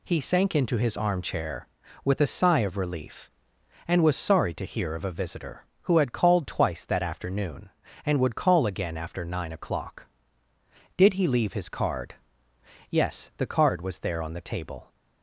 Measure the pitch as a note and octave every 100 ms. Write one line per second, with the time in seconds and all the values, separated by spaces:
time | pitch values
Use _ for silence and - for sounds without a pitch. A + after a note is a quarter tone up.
0 | - E3+ - F3+ F#3+ D3+ B2+ A#2 A#2 -
1 | G#2+ F#2+ - E2+ D#2+ B1 - _ - -
2 | C#3 C3+ C#3+ - F3+ D3+ G2+ F#2+ F2+ E2+
3 | F2 - - _ _ _ _ - - F3
4 | D#3+ C#3 - F#3+ G2 E2 F#2 A#2 E2+ D#2+
5 | F#2+ F2 F2+ G2 C2 - _ _ - E3
6 | C#3 - F3 F3 D3 - A#2 E2 - F#2
7 | F2 D#2+ F#2 F#2+ F#2 E2+ F#2+ _ - -
8 | - D3 B2+ - - F3+ A2+ F#2+ F2 E2
9 | E2 - F2 F2+ E2 E2 - E2+ - -
10 | - _ _ _ _ _ _ - _ -
11 | G3 F#3 F3 B2 G#2 A2 - - F#2+ C2+
12 | B1 - _ _ _ _ _ - - D#3+
13 | G2 - - - B2+ - D3+ E2+ F2+ -
14 | F#2+ E2 D#2+ E2 - F#2+ D2+ C2 - _
15 | _ _